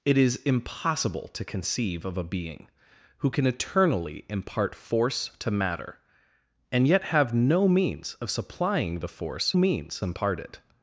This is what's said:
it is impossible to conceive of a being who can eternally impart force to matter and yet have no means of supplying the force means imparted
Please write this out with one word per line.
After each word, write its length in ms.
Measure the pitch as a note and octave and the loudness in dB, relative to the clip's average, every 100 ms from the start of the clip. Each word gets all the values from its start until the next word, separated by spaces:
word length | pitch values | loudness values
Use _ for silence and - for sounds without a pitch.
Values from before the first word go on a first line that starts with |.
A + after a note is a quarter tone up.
it 140 | - C3+ | 4 4
is 200 | B2+ B2 | 4 2
impossible 880 | C#3+ B2+ - - E3 D#3 G#2+ E2 - | 0 0 -2 -6 -4 -2 -2 -4 -8
to 160 | - | -10
conceive 600 | - F#2+ - - A2 E2+ | -6 -4 -4 -2 -2 -2
of 120 | F#2 F#2 | -4 -4
a 60 | |
being 440 | E2+ F#2+ E2 - - _ _ _ _ _ | -4 -4 -6 -10 -16 _ _ _ _ _
who 100 | C3+ | 0
can 160 | C#3+ | 2
eternally 800 | C3 B2 - F#3+ F#3 G2+ E2 D#2 - | 0 0 -2 2 4 2 -2 -8 -6
impart 440 | G#2 - - G2+ | -6 -4 -2 -2
force 560 | - - A2+ B2 - - _ | -4 -2 0 2 -2 -8 _
to 140 | - | -2
matter 480 | G#2 F#2+ F2 - - _ _ _ _ _ _ _ | 0 -2 -4 -8 -16 _ _ _ _ _ _ _
and 160 | B2 C3 | 2 4
yet 180 | F#3 | 4
have 300 | - D#3 B2+ | 2 2 2
no 320 | A#2 B2 F3 G3 | 4 4 4 4
means 480 | F3+ E3 D2 - | 4 2 -4 -10
of 160 | - A#2 | -8 -6
supplying 680 | - - - F3+ G3 F2+ E2+ | -6 -6 -4 -2 0 -2 -2
the 80 | F2 | -6
force 460 | - E2 C#2+ - | -6 -8 -2 0
means 480 | F3+ F#3+ A2+ D2 - | 4 2 0 -4 -4
imparted 560 | F#2+ E2+ G2+ E2+ - - _ _ | -4 0 -2 -2 -8 -16 _ _